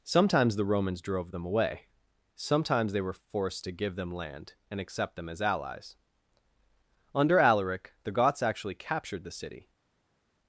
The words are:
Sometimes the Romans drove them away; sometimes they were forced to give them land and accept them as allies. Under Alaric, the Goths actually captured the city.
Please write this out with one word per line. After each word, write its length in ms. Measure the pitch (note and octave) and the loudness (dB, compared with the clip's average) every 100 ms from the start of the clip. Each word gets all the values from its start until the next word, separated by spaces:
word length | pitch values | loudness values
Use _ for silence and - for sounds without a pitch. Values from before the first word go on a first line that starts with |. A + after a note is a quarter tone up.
Sometimes 520 | - E3+ G3 D#3 B2 | 4 4 6 6 4
the 100 | G#2 | 2
Romans 340 | G2+ G2+ F#2+ F2+ | 2 2 0 -4
drove 320 | G2+ F#2 F2 | -4 -4 -4
them 140 | F2 | -8
away; 380 | E2+ G#2+ G#2 - _ _ _ _ _ | -2 0 0 -2 _ _ _ _ _
sometimes 560 | - - D3 D#3+ B2+ A2 | -14 0 0 2 0 2
they 100 | G2 | 0
were 120 | F#2 | -2
forced 500 | F#2 _ G#2+ F#2+ - | -8 _ -4 -2 -4
to 80 | G2 | -10
give 240 | F2 G2+ | -4 -4
them 180 | F#2 F2+ | -4 -6
land 400 | F2 D#2+ C#2+ - _ _ | -6 -8 -10 -16 _ _
and 80 | G2+ | -8
accept 360 | F2+ - G2+ | -8 -6 -6
them 140 | - E2 | -6 -10
as 140 | E2 | -2
allies. 520 | G#2 F2+ C2+ - - - _ _ _ _ _ _ _ _ _ _ _ | 0 0 -4 -12 -16 -20 _ _ _ _ _ _ _ _ _ _ _
Under 260 | C#3 D3+ F3+ | 0 4 6
Alaric, 540 | C3+ G#2+ F#2 F#2+ - _ | 6 6 2 -4 -8 _
the 80 | - | -4
Goths 300 | G2+ B2+ C#3 | 2 2 2
actually 340 | A#2 G#2 G#2 | -2 -2 -6
captured 480 | F2+ - D#3+ - F#2+ | -8 -6 -6 -4 -10
the 80 | F2 | -10
city. 380 | - D2 A#1+ _ _ _ _ _ _ _ _ | -12 -12 -14 _ _ _ _ _ _ _ _